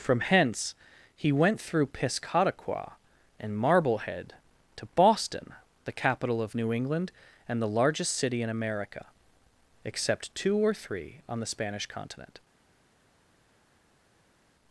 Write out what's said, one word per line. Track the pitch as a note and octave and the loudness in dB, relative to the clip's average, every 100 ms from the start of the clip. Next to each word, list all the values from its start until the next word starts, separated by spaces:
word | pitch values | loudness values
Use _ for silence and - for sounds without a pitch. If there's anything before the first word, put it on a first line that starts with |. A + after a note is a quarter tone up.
From | - A#2+ | 2 0
hence | - F#3+ C3+ - - - - - - | 4 6 6 0 -8 -10 -20 -20 -20
he | _ D3+ | _ 0
went | C#3 E3+ A3 | 4 4 2
through | - E3 C#3 | -2 0 0
Piscataqua | - B2+ - - E3+ F#3 - - - - - _ _ _ _ | -2 -4 -4 0 2 2 -2 -6 -6 -6 -16 _ _ _ _
and | G#2+ G#2 | -6 0
Marblehead | B2 F3+ D3 G#2+ - F#2 F#2 - _ _ _ - | 4 4 4 0 -2 -8 -12 -20 _ _ _ -16
to | - | -2
Boston, | - G3 G#3+ - - - - _ _ | 6 6 6 -2 -8 -10 -20 _ _
the | - | -12
capital | - C#3 B2 B2+ A2+ | 0 0 2 0 0
of | A2 | 0
New | A#2 A2+ | -2 -2
England, | A#2 C3 D#3 F3+ - - - - | -2 -2 -2 -4 -10 -20 -18 -6
and | A#2+ | -2
the | A2 | 0
largest | G#2+ C3+ D#3 F3 - | 4 2 2 -4 -2
city | C3 A#2+ | -2 0
in | A2+ | -2
America, | A2+ A2 G#2+ G2+ - - _ _ _ _ _ _ _ | -2 -2 -4 -6 -10 -16 _ _ _ _ _ _ _
except | - - - G#2+ - - | -10 -4 -2 -2 -4 -4
two | G3 G#3 | 0 2
or | G#3+ | 2
three | G#3 - F#2+ D2+ - - | 0 -6 -8 -8 -16 -8
on | A#2 | -6
the | G#2+ | -6
Spanish | - G#2+ G#2 - | -4 -6 -4 -8
continent. | - G#2 - - - _ _ _ _ _ _ _ _ _ _ _ _ _ _ _ _ _ _ _ _ _ _ _ | -10 -12 -14 -16 -20 _ _ _ _ _ _ _ _ _ _ _ _ _ _ _ _ _ _ _ _ _ _ _